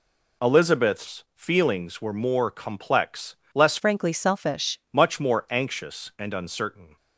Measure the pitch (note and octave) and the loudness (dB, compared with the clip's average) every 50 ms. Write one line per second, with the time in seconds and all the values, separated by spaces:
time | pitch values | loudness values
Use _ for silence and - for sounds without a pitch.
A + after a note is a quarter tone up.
0 | _ _ _ _ _ _ _ _ B2 B2 C3+ E3 F3 D#3+ E3 B2+ A#2+ G#2+ F#2+ - | _ _ _ _ _ _ _ _ 0 6 6 6 6 6 2 4 4 0 0 -2
1 | - - - - - _ _ _ - - - F#3 F3 C3+ G2+ F2+ F2 E2+ - - | -8 -16 -16 -18 -20 _ _ _ -4 0 2 2 2 2 0 -2 -6 -10 -12 -10
2 | A2 G#2+ G2+ G#2 A#2 B2+ B2+ B2+ A#2+ G#2 _ - - A#2 G#2 F#2+ - - C#3 A#2 | -8 -6 -4 -2 -2 0 2 2 0 0 _ -8 -10 -10 -10 -10 -4 0 0 0
3 | F2 - - - - - - _ _ _ _ C3+ D3+ D3+ - - - G#3+ G#3 G3+ | 0 -2 -8 -14 -14 -14 -16 _ _ _ _ 4 4 4 4 0 0 -2 0 0
4 | - E3+ D#3+ - - F#3+ G3 - - D3+ C#3 D3+ - - - _ _ _ - C#3+ | -2 -2 -2 0 0 0 0 0 -4 -6 -4 -4 -6 -6 -6 _ _ _ 4 4
5 | E3 - - - C#3+ C3 A#2 G#2 - _ A#2+ B2 C3+ C3 - - - C#2+ - - | 4 4 4 -4 0 0 0 0 0 _ -2 -2 -2 -4 -6 -10 -10 -12 -14 -14
6 | - - _ - G#2 G#2 G2+ F#2 F2 E2+ - - A2 G#2 _ G2+ F2+ D#2 D2+ _ | -16 -16 _ -10 -8 -6 -6 -6 -8 -8 -6 -6 -6 -6 _ -14 -20 -20 -20 _
7 | _ _ _ | _ _ _